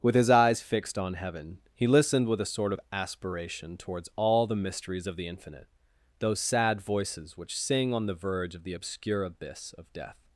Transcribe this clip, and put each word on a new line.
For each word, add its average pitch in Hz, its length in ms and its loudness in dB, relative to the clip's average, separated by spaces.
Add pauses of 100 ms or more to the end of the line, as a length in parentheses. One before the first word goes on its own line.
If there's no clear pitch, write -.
With 117 140 4
his 123 160 8
eyes 117 300 8
fixed - 360 -2
on 92 160 -2
heaven, 87 460 -8 (160)
he 123 100 0
listened 131 420 6
with 110 140 0
a 98 40 0
sort 101 280 -2
of 98 80 -2 (140)
aspiration 87 840 -8
towards 90 380 -8
all 113 320 4
the 110 80 -2
mysteries 92 540 -4
of 85 80 -6
the 87 100 -6
infinite, 82 400 -12 (540)
those 110 180 2
sad 113 420 2
voices 98 560 -4
which - 220 -10
sing 131 340 0
on 113 140 -2
the 95 80 -2
verge 90 400 -4
of 85 80 -14
the 90 120 -8
obscure 101 500 -4
abyss 85 540 -10
of - 160 -20
death. 73 240 -12 (180)